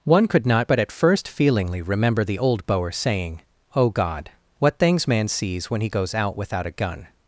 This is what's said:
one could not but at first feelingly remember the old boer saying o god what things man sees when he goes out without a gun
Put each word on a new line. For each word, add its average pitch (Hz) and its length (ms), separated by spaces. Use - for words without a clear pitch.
one 185 240
could 127 200
not 120 240
but 127 100
at 107 140
first 185 340
feelingly 98 540
remember 107 420
the 95 160
old 120 260
boer 87 280
saying 90 480
o 123 160
god 85 400
what 143 200
things 175 300
man 110 180
sees 92 420
when 110 120
he 113 80
goes 98 260
out 104 220
without 92 300
a 85 40
gun 85 380